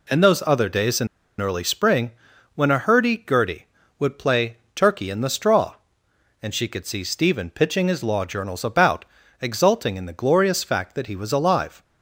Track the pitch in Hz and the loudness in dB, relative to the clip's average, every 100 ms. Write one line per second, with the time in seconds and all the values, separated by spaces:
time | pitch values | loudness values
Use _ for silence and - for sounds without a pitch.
0 | - 139 196 175 - 135 101 98 110 - | 0 4 4 4 2 2 2 0 0 0
1 | 117 _ _ - 98 90 85 - 214 156 | -4 _ _ -4 -4 -2 -4 0 2 2
2 | 117 _ _ _ _ - 143 135 - 240 | -2 _ _ _ _ -2 2 2 4 2
3 | 240 226 - 131 98 80 _ _ _ _ | 2 -2 0 0 2 -4 _ _ _ _
4 | 143 139 139 123 117 - _ - 202 202 | -4 -2 0 0 -2 -8 _ 2 2 2
5 | 95 101 131 - 214 220 98 - _ _ | -6 -4 -4 -2 2 2 2 -8 _ _
6 | _ _ _ _ 107 - 113 95 - 101 | _ _ _ _ -8 -6 -6 -6 -8 -8
7 | 87 - 165 135 85 - 160 196 185 175 | -8 0 0 0 -6 -2 -2 0 -2 -2
8 | 113 104 92 101 98 90 117 170 175 82 | -2 -2 -4 -6 -8 -6 -2 2 2 0
9 | - _ _ _ 127 110 185 226 113 95 | -12 _ _ _ -8 2 2 2 -2 -6
10 | 90 85 127 175 196 180 - 104 95 - | -10 -4 0 2 2 -2 -2 -4 -4 -10
11 | 123 95 107 143 170 165 78 - _ _ | -8 -8 -4 -2 0 0 -2 -12 _ _